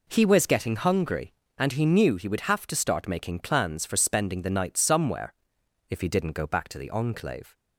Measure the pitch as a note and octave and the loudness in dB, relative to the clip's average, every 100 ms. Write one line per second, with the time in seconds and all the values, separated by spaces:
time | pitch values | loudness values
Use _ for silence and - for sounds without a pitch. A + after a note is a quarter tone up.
0 | _ - G#3 G3 - A#2+ A#2 A2 F3+ F#3+ | _ 2 6 6 6 0 0 0 2 2
1 | F3 E2 - _ _ - C3+ C3 D#3 F3+ | 0 -4 -6 _ _ -4 -2 2 4 6
2 | G3+ F#2 G2 G#2+ - G3+ - C#3+ - D#2 | 4 2 -4 -4 -2 -4 -2 -4 0 -2
3 | - E2+ - F2 - D3 F#2 D#2 - G#2 | -2 -6 -4 -8 0 0 0 -4 -4 0
4 | - A2 G2 F#2 F2+ F#2+ F#2 - - D#3+ | 0 0 0 -2 -2 -2 -2 0 2 2
5 | D3+ C#2 A1+ _ _ _ _ _ _ - | 2 -4 -8 _ _ _ _ _ _ -4
6 | F2+ F#2+ D#2+ D#2 D2+ F2 - - C#2 G#2+ | 0 0 -2 -4 -2 -4 -4 -14 -8 -4
7 | A#2+ A2 C#2 B1+ - _ _ | -4 -6 -8 -10 -14 _ _